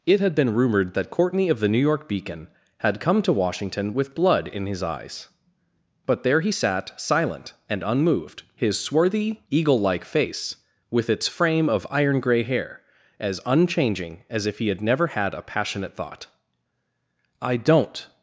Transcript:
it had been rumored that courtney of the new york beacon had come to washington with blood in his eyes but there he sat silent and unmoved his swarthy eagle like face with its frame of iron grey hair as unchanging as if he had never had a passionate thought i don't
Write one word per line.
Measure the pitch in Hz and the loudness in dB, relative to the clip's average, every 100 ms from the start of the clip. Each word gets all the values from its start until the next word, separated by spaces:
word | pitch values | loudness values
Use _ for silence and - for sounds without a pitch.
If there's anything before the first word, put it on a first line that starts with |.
it | - 190 | 2 2
had | 196 | 4
been | 151 131 | 2 2
rumored | 107 127 101 92 | 4 4 2 2
that | 98 92 | -2 -2
courtney | - 180 185 185 | 0 0 2 0
of | 120 | 2
the | 104 | 2
new | 110 | 2
york | 143 151 - | 2 0 -2
beacon | 101 90 85 78 _ _ _ | -4 -4 -10 -12 _ _ _
had | 110 98 | -2 0
come | 156 208 | 0 2
to | 190 | 2
washington | 120 90 - 98 - 101 | 2 0 -2 -6 -4 -2
with | 117 135 | -2 -4
blood | - 185 117 82 | 0 2 2 -2
in | 101 98 | -6 -6
his | 92 | -4
eyes | 87 69 62 - - _ _ _ _ _ _ _ - | -4 -6 -10 -16 -18 _ _ _ _ _ _ _ -2
but | 123 | 0
there | 123 151 | 2 2
he | 190 | 0
sat | - 107 92 - - | -2 -2 -2 -6 -14
silent | - 151 147 71 - _ _ | -2 0 0 -6 -14 _ _
and | 101 | -6
unmoved | 90 127 165 107 78 - _ | -2 0 2 0 -4 -18 _
his | _ 113 98 | _ -2 -2
swarthy | - 143 180 214 214 220 _ | 0 2 2 0 -4 -6 _
eagle | 147 151 123 | 0 2 2
like | 98 90 | 2 0
face | - 151 101 - - - _ _ _ | -2 -2 -2 -6 -12 -14 _ _ _
with | 120 113 | -2 0
its | 107 - | -2 -2
frame | - 170 160 156 | -2 0 2 2
of | 107 - | 0 -2
iron | 143 143 139 | 0 2 2
grey | 123 120 | 2 2
hair | 113 123 78 - _ _ _ _ | 2 -4 -4 -14 _ _ _ _
as | 104 92 - | -6 -4 2
unchanging | 139 175 175 127 92 85 85 _ | 4 4 2 0 0 -6 -12 _
as | 113 104 | -4 -4
if | - | -2
he | 110 | -2
had | 92 | 0
never | 107 135 165 | 0 0 0
had | - 98 78 | -2 -2 -4
a | |
passionate | - 107 101 101 92 | -6 -4 -4 -4 -8
thought | - 78 - - _ _ _ _ _ _ _ _ _ _ _ | -8 -12 -12 -20 _ _ _ _ _ _ _ _ _ _ _
i | 123 123 | -4 0
don't | 113 156 107 - - _ | 4 4 4 -6 -18 _